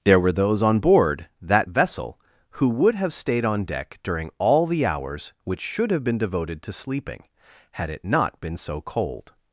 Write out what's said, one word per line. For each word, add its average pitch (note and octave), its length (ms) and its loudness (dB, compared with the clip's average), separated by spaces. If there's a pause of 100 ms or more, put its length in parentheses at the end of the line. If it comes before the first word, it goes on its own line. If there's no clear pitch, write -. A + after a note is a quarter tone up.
There F#2+ 160 8
were F2+ 120 4
those G2+ 320 2
on A2 160 4
board G2+ 480 4 (160)
that F#2+ 240 2
vessel E2+ 560 -4 (300)
who C3 180 0
would D#3+ 260 2
have F#3+ 160 -2
stayed A#2+ 320 -2
on G#2+ 220 0
deck C#2 360 -8
during D#2+ 380 -6
all C#3 260 4
the E3 200 -2
hours D2 480 -6 (100)
which F#2 160 -4
should - 320 -2
have D3+ 140 -2
been A#2 120 0
devoted E2+ 460 -4
to G2+ 100 -8
sleeping, C3 500 -8 (500)
had E2 160 -6
it - 160 -10
not A#2+ 340 -2
been E2 160 -6
so D#2 240 -6
cold. D2+ 540 -6 (200)